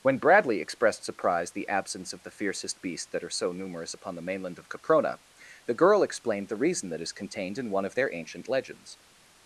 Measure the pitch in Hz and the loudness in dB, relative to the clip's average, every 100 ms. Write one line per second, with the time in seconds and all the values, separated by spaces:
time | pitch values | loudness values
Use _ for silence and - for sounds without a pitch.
0 | 131 135 123 196 156 101 - - 110 - | 2 4 6 6 6 -2 -2 2 2 2
1 | - - 107 87 87 104 - 98 - 101 | -10 -2 0 0 -2 -6 -2 -2 -2 -10
2 | 90 92 90 - 101 90 95 - 95 78 | -10 -14 -16 -4 -4 -4 -8 -6 -6 -6
3 | - 87 85 - 101 87 95 85 85 - | -6 -6 -6 -4 -4 -4 -8 -8 -10 -10
4 | 101 87 85 95 92 85 - - - 156 | -10 -8 -6 -6 -6 -10 -14 -10 4 4
5 | 87 62 _ _ - - - 120 170 208 | 4 -4 _ _ -20 -10 -4 4 6 8
6 | 143 - 117 101 98 104 147 175 95 80 | 4 0 -2 -2 -4 0 0 0 -4 -6
7 | 82 - 101 110 95 104 120 95 95 - | -8 -8 -10 -6 -6 -6 -2 -2 0 0
8 | 131 85 80 87 95 131 98 - - - | -2 -4 -10 -12 -2 -2 -2 -16 -18 -20
9 | _ _ _ _ | _ _ _ _